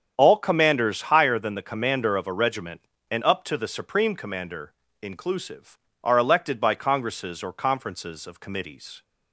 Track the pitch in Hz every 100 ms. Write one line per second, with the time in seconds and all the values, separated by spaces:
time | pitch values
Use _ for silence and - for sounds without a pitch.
0 | _ - 147 208 - 165 156 139 113 -
1 | - 156 143 117 107 101 - 110 123 135
2 | 113 98 92 92 117 110 85 87 _ _
3 | _ 117 147 180 - 143 107 - 90 202
4 | 220 190 110 95 87 82 73 _ _ _
5 | 101 92 175 190 - 67 _ _ _ _
6 | - 120 123 175 - 117 113 107 135 139
7 | 117 - 92 85 95 - 131 135 107 90
8 | 85 80 92 85 - 98 82 67 - -
9 | _ _ _